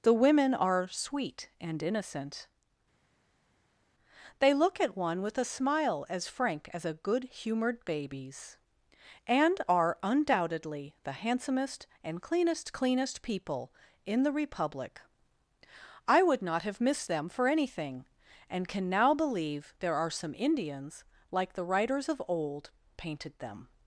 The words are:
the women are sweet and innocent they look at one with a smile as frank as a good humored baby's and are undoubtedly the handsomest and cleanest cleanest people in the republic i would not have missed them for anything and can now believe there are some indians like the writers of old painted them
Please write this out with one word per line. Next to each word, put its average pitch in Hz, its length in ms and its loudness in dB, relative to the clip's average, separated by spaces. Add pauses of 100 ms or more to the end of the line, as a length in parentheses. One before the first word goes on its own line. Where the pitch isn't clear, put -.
the 226 100 8
women 269 420 6
are 185 320 2
sweet - 600 -8 (100)
and 160 240 -6
innocent 156 640 -6 (1900)
they 277 160 8
look 320 260 4
at 269 160 0
one 180 280 -2
with 220 160 -2
a 247 60 0
smile 262 640 0
as 185 200 -6
frank 190 440 -4
as 170 140 -10
a 160 80 -2
good 214 300 -2
humored 226 600 -4
baby's 139 760 -8 (680)
and 311 320 4 (120)
are 170 340 4
undoubtedly 170 1000 0
the 135 80 -4
handsomest 254 760 -4 (160)
and 170 180 -6
cleanest 339 520 0
cleanest 254 500 -2
people 156 500 -6 (360)
in 226 160 2
the 294 80 2
republic 165 680 -4 (1080)
i 294 160 8
would 311 180 4
not 170 220 -2
have 202 180 -4
missed 254 300 0
them 160 200 -2
for 254 200 0
anything 160 560 -2 (440)
and 185 200 -4
can 190 200 -4
now 220 240 4
believe 180 680 -2
there 165 160 0
are 160 140 0
some 156 240 -8
indians 156 680 -4 (300)
like 185 220 -2
the 180 100 -4
writers 233 440 0
of 294 200 -4
old 151 420 -4 (260)
painted 151 440 -10
them 113 260 -10 (200)